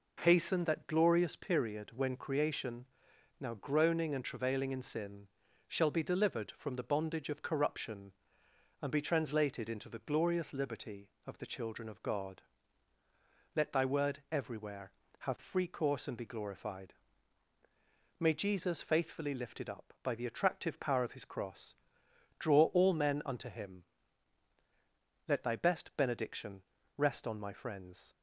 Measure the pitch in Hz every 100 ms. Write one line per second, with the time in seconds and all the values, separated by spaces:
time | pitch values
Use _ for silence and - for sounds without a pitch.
0 | _ - 170 175 - 180 160 156 - 160
1 | 165 170 175 - - 170 117 104 104 120
2 | 131 127 - 139 156 - 127 120 127 _
3 | _ _ _ _ 135 107 - 147 165 165
4 | 160 139 - 110 127 135 135 131 123 113
5 | 101 101 104 _ _ _ _ - 156 165
6 | 139 180 202 117 104 - - 127 123 147
7 | 160 160 139 147 - 151 143 - - 101
8 | 98 _ _ _ _ _ _ _ 143 147
9 | 147 165 151 151 147 131 110 110 113 113
10 | - 151 170 170 156 139 131 113 120 101
11 | 101 _ - 110 120 - 113 110 110 104
12 | 131 104 98 95 _ _ _ _ _ _
13 | _ _ _ _ _ 156 151 135 131 139
14 | 143 135 _ 151 117 113 104 101 95 _
15 | _ _ - 123 - 185 180 - 151 143
16 | - 117 113 113 104 95 107 95 95 _
17 | _ _ _ _ _ _ _ _ _ _
18 | _ _ 165 151 202 202 185 175 - 160
19 | 170 - 147 131 123 - 110 101 _ -
20 | 127 113 120 - 190 - 165 - - 131
21 | 120 123 - - 98 - - - _ _
22 | _ _ _ _ 160 147 165 175 190 165
23 | 147 143 147 127 120 107 98 92 - _
24 | _ _ _ _ _ _ _ _ _ _
25 | _ _ - 143 123 117 170 170 - -
26 | 127 113 110 - 104 98 _ _ _ -
27 | 143 - 120 107 101 98 120 98 92 90
28 | - _